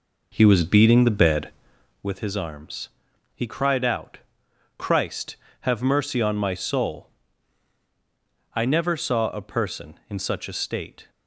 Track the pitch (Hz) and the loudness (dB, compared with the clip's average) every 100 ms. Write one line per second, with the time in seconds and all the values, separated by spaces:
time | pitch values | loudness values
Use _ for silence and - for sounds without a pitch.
0 | _ _ _ - 110 95 82 104 110 120 | _ _ _ 6 6 8 6 6 6 6
1 | 120 104 82 76 - _ _ _ _ _ | 4 4 2 2 -6 _ _ _ _ _
2 | 101 95 104 98 82 76 78 - - _ | -8 -6 -6 -4 -6 -10 -16 -16 -16 _
3 | _ _ _ _ 120 - 139 131 123 90 | _ _ _ _ -10 -4 -2 0 -2 -4
4 | 80 - _ _ _ _ _ - - 165 | -8 -20 _ _ _ _ _ -16 0 0
5 | 92 - - - _ _ - 113 131 143 | 0 -8 -14 -16 _ _ -4 -2 0 0
6 | - 123 107 104 98 92 - 139 101 78 | -2 -2 0 0 -2 -4 -4 -4 -4 -6
7 | - _ _ _ _ _ _ _ _ _ | -18 _ _ _ _ _ _ _ _ _
8 | _ _ _ _ _ 113 120 156 170 165 | _ _ _ _ _ -4 0 0 0 -4
9 | - 120 110 104 - 120 101 - 78 - | -2 -2 -2 -6 -6 -4 -4 -6 -14 -18
10 | _ 101 - 98 - - - 110 85 - | _ -8 -4 -6 -6 -10 -8 -8 -8 -16
11 | - _ | -20 _